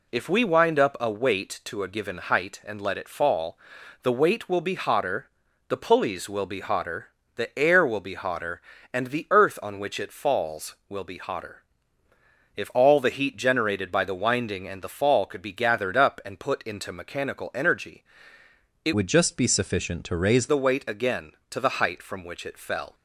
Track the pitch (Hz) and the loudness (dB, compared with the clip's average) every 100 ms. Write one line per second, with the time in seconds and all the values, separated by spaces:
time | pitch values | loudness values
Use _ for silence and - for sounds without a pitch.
0 | _ 120 - 202 233 160 165 151 139 - | _ -8 0 0 4 4 4 4 2 2
1 | 117 104 131 98 - - - 107 95 104 | -4 0 2 0 -2 -12 -8 -6 -4 -6
2 | 101 90 - 120 92 - - 107 101 92 | -6 -10 0 0 0 -12 -14 -6 -4 -4
3 | - - 147 90 82 - - - - - | -10 0 2 2 -2 -10 -20 -20 -20 -4
4 | 127 123 160 226 - 180 170 190 - 110 | -2 2 2 2 -2 -2 -2 -4 0 0
5 | 92 104 - _ _ _ _ - - 240 | 0 -6 -10 _ _ _ _ -6 4 4
6 | 156 90 - 101 95 98 - 95 85 98 | 4 -4 -6 -4 -4 -6 -2 -2 -2 -8
7 | - _ _ - 117 - 151 185 147 107 | -12 _ _ -8 -6 0 4 6 4 0
8 | 95 87 95 82 87 85 - - - 123 | -6 -6 -6 -4 -8 -10 -14 -20 -8 -6
9 | 127 147 - 202 180 - 104 98 101 - | -4 -6 4 6 6 2 -8 -6 -6 -6
10 | 101 - 151 117 78 78 - - _ 98 | -8 -4 0 0 0 -6 -12 -16 _ -10
11 | 92 87 - 87 73 - _ _ _ _ | -10 -12 -8 -8 -10 -18 _ _ _ _
12 | _ _ _ _ _ - 101 127 135 147 | _ _ _ _ _ -10 -2 6 6 6
13 | 123 131 139 - 123 127 107 98 92 98 | 2 0 -4 0 2 2 0 -2 -2 0
14 | 95 92 107 123 117 95 92 95 95 - | 0 0 0 0 -4 -8 -10 -12 -12 -2
15 | 143 127 95 104 104 92 117 117 98 95 | 2 2 0 -8 -12 -2 0 2 2 4
16 | 139 - 98 98 143 139 113 101 - 87 | 2 2 -14 -10 -4 -4 -4 -10 -10 -12
17 | 87 139 139 - 92 117 165 120 - - | -10 -6 -6 -6 -8 -2 0 0 -4 -16
18 | _ - - - - _ _ _ 156 104 | _ -20 -20 -20 -20 _ _ _ 0 0
19 | 92 156 170 - 123 - 95 90 - 85 | 4 4 4 0 2 2 0 -2 -2 -8
20 | - 87 95 127 120 147 131 135 - 104 | -4 0 4 4 4 2 2 0 -4 -4
21 | 123 101 78 _ _ 123 127 - 101 87 | -2 -2 -8 _ _ -2 -2 0 -2 -2
22 | - 95 87 85 87 - - 87 71 _ | -12 -12 -10 -10 -12 -14 -6 -6 -6 _